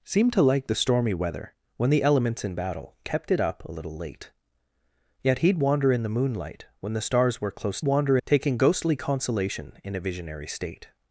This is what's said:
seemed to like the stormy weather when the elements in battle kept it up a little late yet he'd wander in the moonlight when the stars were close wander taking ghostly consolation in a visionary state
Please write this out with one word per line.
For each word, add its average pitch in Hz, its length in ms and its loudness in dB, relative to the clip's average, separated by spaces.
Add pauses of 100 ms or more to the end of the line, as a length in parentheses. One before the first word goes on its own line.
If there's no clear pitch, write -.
seemed 233 300 2
to 208 80 4
like 135 260 4
the 110 80 0
stormy 120 380 2
weather 85 400 -4 (240)
when 123 140 2
the 151 100 4
elements 123 420 2
in 92 120 -6
battle 87 480 -6
kept - 280 -4
it 170 100 2
up 82 240 -2
a - 60 -10
little 80 260 -8
late 80 340 -10 (920)
yet 131 180 2
he'd 175 200 2
wander 139 320 4
in 120 120 2
the 110 120 -2
moonlight 117 520 -4 (120)
when 110 140 -6
the 110 100 -2
stars 123 380 2
were 101 100 -2
close - 340 -6
wander 139 400 2
taking 135 320 2
ghostly 156 400 2
consolation 110 880 -4
in 98 100 -6
a 92 60 -4
visionary 82 480 -8
state - 400 -10 (220)